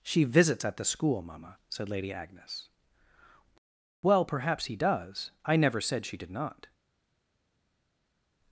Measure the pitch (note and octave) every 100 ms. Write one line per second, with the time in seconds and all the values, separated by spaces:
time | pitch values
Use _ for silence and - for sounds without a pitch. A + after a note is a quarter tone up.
0 | - F3+ C3+ C#3 E3 A2+ A2 - G#2+ -
1 | D#3 A2 E2+ D#2 E2+ F#2 _ - G#2 G2+
2 | G2 F#2+ E2+ F#2 - - - _ _ _
3 | _ _ - _ _ _ _ _ _ _
4 | F3 G3 E3+ C#3+ C#3+ D#3 - G#2 F3 B2+
5 | F2 G2 - _ - D#3+ D3 A2+ - B2+
6 | G2+ F#2+ F2 G2+ D3 - - _ _ _
7 | _ _ _ _ _ _ _ _ _ _
8 | _ _ _ _ _